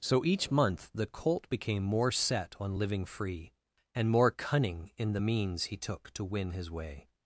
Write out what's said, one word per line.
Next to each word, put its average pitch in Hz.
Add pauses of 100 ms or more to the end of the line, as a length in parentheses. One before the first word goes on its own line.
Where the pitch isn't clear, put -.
So 131
each 190
month 127
the 107
colt -
became 104
more 110
set -
on 98
living 101
free, 90 (420)
and 113
more 117
cunning 90
in 110
the 101
means 101
he 101
took -
to 107
win 95
his 87
way. 80 (180)